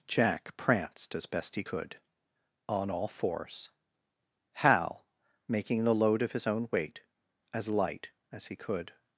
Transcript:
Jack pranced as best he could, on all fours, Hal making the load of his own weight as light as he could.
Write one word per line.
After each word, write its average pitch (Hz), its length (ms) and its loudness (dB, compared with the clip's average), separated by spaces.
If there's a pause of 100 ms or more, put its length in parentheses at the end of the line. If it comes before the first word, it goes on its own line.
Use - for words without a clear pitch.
Jack 104 500 2
pranced - 580 0
as 82 100 0
best - 300 -4
he 101 80 -4
could, - 360 -6 (680)
on 98 220 -2
all 92 180 -2
fours, - 600 -4 (840)
Hal - 520 4 (420)
making 113 360 0
the 117 120 6
load 110 260 4
of 117 100 -2
his 117 160 -2
own 113 240 -2
weight 80 300 -2 (520)
as 110 160 -2
light 98 400 -2 (220)
as 107 160 -10
he - 80 -10
could. 87 380 -4 (240)